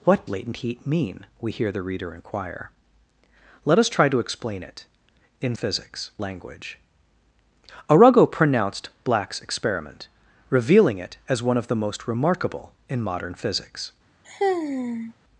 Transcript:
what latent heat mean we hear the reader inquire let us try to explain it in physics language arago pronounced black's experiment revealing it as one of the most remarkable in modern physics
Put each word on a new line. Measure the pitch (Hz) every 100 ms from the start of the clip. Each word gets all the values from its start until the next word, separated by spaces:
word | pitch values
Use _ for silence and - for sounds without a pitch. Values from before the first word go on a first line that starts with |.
what | - 196 -
latent | 98 117
heat | 110 117 120
mean | 139 165 107 85 - _
we | 117
hear | - 110
the | 98
reader | 92 92 90
inquire | 85 - 104 90 - - _ _ _ _ _ _ _ - -
let | - 180
us | 233
try | - 147
to | 131
explain | 107 - 113 98
it | 82 - - _ _ _ _ _
in | 127
physics | 117 113 - - - - -
language | 98 92 - - - - _ _ _ _ _ _ _ _ - - -
arago | 156 247 247
pronounced | 175 - 156 127 101 - - _
black's | - 110 95 -
experiment | - - 117 92 76 - - _ _ _ _
revealing | 131 117 202 170 95
it | 90 - -
as | 123
one | 123 123
of | -
the |
most | 113 107 - -
remarkable | 117 156 180 - - - _ _
in | 127
modern | 104 90 87
physics | 98 113 92 - - - _ _ _ - - 392 359 302 262 247 233 226 - _